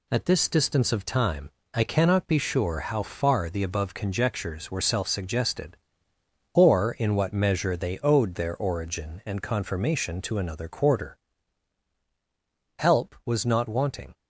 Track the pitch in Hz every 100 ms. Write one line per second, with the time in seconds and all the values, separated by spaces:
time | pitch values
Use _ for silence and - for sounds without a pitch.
0 | _ 110 - 180 - 160 - 143 117 107
1 | - 127 110 73 71 _ _ 117 117 -
2 | 165 185 - 156 - 135 92 78 - 110
3 | 101 - 139 123 85 98 95 101 98 -
4 | 101 92 123 - 87 78 - 95 - 110
5 | 92 - 92 117 120 - 78 - _ _
6 | _ _ _ _ _ - 180 95 110 -
7 | 110 101 95 104 101 92 95 90 90 92
8 | 147 147 107 87 85 - 101 85 80 80
9 | 78 82 - 98 - 110 95 90 120 156
10 | - 87 - 107 90 80 82 - 143 120
11 | - - _ _ _ _ _ _ _ _
12 | _ _ _ _ _ _ _ - 165 143
13 | - - - 117 120 117 117 113 139 -
14 | 71 -